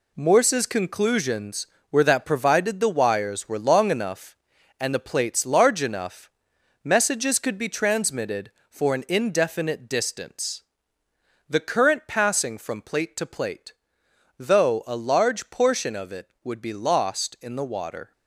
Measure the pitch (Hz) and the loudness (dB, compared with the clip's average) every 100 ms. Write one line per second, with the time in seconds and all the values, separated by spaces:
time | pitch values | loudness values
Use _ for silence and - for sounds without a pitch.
0 | _ - 151 208 240 254 - 233 185 - | _ -4 4 6 4 0 0 -2 -2 0
1 | 208 240 131 110 104 101 - _ _ 143 | 0 0 -2 -4 -6 -12 -12 _ _ 4
2 | 147 135 - 143 139 160 185 190 226 151 | 4 4 2 0 4 2 0 -2 0 2
3 | 123 110 104 101 - 110 117 175 214 139 | 2 2 -2 -8 -6 -4 4 4 4 -2
4 | 98 95 - _ _ _ _ _ 135 131 | -4 -8 -16 _ _ _ _ _ -4 -4
5 | - 147 120 - 127 151 254 196 135 101 | -2 -2 0 -2 2 4 4 4 -4 -4
6 | 90 - - _ _ _ _ _ 139 208 | -8 -12 -20 _ _ _ _ _ 0 2
7 | - 247 262 254 262 196 220 - 208 220 | 2 -2 -2 -2 -2 -6 -8 -2 0 0
8 | 214 131 107 101 98 _ _ - 143 131 | -2 -4 -6 -6 -8 _ _ -2 0 0
9 | - 190 233 170 165 - 156 139 123 127 | -2 -2 0 0 0 -2 -4 -6 -4 -4
10 | - - 73 - - - _ _ _ _ | -2 -8 -14 -10 -10 -10 _ _ _ _
11 | _ _ _ _ _ 151 - 226 269 302 | _ _ _ _ _ -2 0 2 4 2
12 | - 220 208 190 127 110 - 107 - 151 | -2 0 2 0 -4 -6 -8 -8 -4 -4
13 | 160 - 160 - 113 82 - _ _ _ | -4 -8 -10 -4 -6 -6 -16 _ _ _
14 | _ _ _ _ 127 202 147 113 123 120 | _ _ _ _ 2 4 4 0 -4 -8
15 | 113 147 226 226 - - 254 254 131 104 | 2 2 2 -2 -12 0 2 2 -4 -6
16 | 92 95 - _ 123 117 110 104 123 170 | -8 -12 -14 _ -8 -6 -8 -4 0 2
17 | 98 - - - 123 127 139 104 82 82 | 0 -4 -8 -10 -10 -8 -6 -6 -8 -10
18 | - _ | -16 _